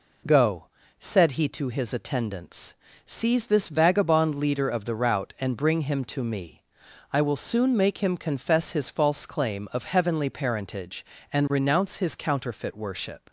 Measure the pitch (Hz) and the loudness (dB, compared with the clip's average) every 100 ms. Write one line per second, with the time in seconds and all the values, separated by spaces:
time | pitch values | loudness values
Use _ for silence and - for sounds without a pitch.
0 | _ _ 143 147 117 87 - _ _ _ | _ _ 4 4 4 0 -14 _ _ _
1 | - 196 165 127 147 - 135 120 120 120 | 0 4 4 2 -2 -2 -4 -2 -4 -4
2 | - 135 113 95 87 - - - _ - | -2 -2 -2 -6 -12 -18 -20 -20 _ -20
3 | - - 233 240 - 208 - 160 165 185 | -20 -4 0 0 2 0 2 4 4 4
4 | 160 160 160 143 147 139 135 117 107 110 | 4 4 2 0 0 0 0 -2 -4 0
5 | 120 104 95 - 131 117 151 165 143 139 | 2 0 -2 -4 -4 0 0 0 -2 -2
6 | 123 - 117 107 85 - _ _ - - | -4 -4 -4 -4 -8 -16 _ _ -20 -20
7 | _ 143 147 143 - 233 262 233 196 - | _ 0 0 -2 -2 0 2 4 2 2
8 | 190 180 - 139 - 165 - 156 - - | -2 -2 -4 -4 2 0 2 -4 -4 0
9 | 147 147 - - 123 101 101 123 - 185 | 0 0 -8 -2 -2 -2 -4 -6 0 0
10 | 175 160 143 - 131 110 98 101 92 - | 2 0 -2 -2 -2 -2 -4 -8 -8 -14
11 | - - - 147 143 139 139 156 196 - | -16 -20 -4 0 2 2 4 2 0 -2
12 | 175 - - 139 127 - 104 107 107 92 | -4 -2 -2 -2 -2 -6 -8 -6 -8 -6
13 | - 73 _ | -10 -12 _